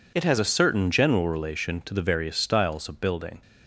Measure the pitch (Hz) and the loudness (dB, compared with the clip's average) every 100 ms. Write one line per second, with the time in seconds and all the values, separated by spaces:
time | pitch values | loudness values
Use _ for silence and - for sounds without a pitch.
0 | - 175 165 120 101 - 175 107 92 85 | -4 -2 2 2 2 2 2 4 2 4
1 | 147 107 85 80 78 76 - 87 - 98 | 4 4 2 -2 -4 -6 -4 -6 -4 -2
2 | 87 82 80 - - 110 90 78 - 76 | 0 0 -2 -4 0 2 2 -2 -10 -4
3 | 98 87 85 85 - _ | -4 -4 -8 -14 -20 _